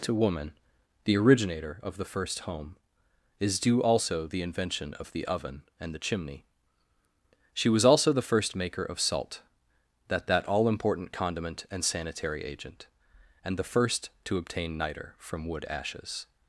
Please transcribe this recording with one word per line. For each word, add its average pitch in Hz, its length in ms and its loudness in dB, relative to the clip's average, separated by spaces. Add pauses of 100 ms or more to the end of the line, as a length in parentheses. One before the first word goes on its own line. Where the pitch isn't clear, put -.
To 117 140 0
woman, 87 380 0 (500)
the 104 120 4
originator 101 680 6
of 92 140 -6
the 98 120 -6
first - 300 -4
home, 78 360 -8 (640)
is 101 200 0
due 120 240 4
also 110 420 2
the 87 160 -4
invention 87 540 -4
of - 160 -12
the - 140 -4
oven 73 360 -6 (180)
and 82 140 -6
the 78 60 -8
chimney. 73 440 -4 (1080)
She - 160 2
was 110 160 6
also 151 260 8
the 131 120 2
first - 320 0
maker 90 280 -4
of 82 160 -6
salt - 440 -4 (640)
that 90 180 -2
that 90 220 2
all 107 200 4
important 107 440 0
condiment 82 580 -4
and 92 160 -4
sanitary 80 580 -4
agent - 440 -12 (580)
and 92 140 -2
the 92 100 -4
first - 400 0 (140)
to 98 140 -2
obtain 82 420 -6
nitre - 400 -6
from 80 280 -8
wood 80 200 -6
ashes. - 600 -8 (240)